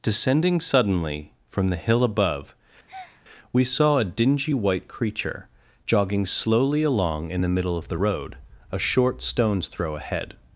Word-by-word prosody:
Descending 150 - +4
suddenly 90 - +1 0.2
from 95 - -2
the 90 - 0
hill 115 +8 +1
above, 105 -4 -1 1.0
we 130 +1 +4
saw 145 +3 +3
a 120 - +2
dingy 135 - 0
white 100 -8 -1
creature 110 -2 -5 0.4
jogging 100 0 +1
slowly 130 +10 +2
along 85 - -1
in 90 0 -2
the 90 0 0
middle 90 -1 -1
of 85 - -8
the 85 - -5
road 105 +2 -3 0.3
a - - -4
short 125 0 +1
stone's 105 -7 0
throw 80 -3 -5
ahead. - - -7
105 Hz, 150 wpm, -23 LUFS, 90-130 Hz, 1.0 s, Descending